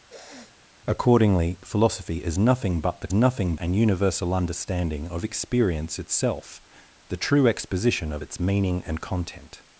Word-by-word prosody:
Accordingly 100 -8 +3
philosophy 105 -6 0
is 85 -2 -4
nothing 100 -6 +2
but - - -3
the - - -9
nothing 100 -7 +2
and 85 +4 -2
universal 95 -4 +2
understanding 85 -3 -3
of 85 +1 -7
experience 100 -8 -1
itself, - - -2 0.5
the - - -4
true 145 -2 +3
exposition 95 -6 0
of 75 0 -7
its - - -9
meaning 95 -1 0
and 80 0 -5
content. 90 -2 -8
90 Hz, 130 wpm, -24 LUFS, 85-110 Hz, 0.5 s, Accordingly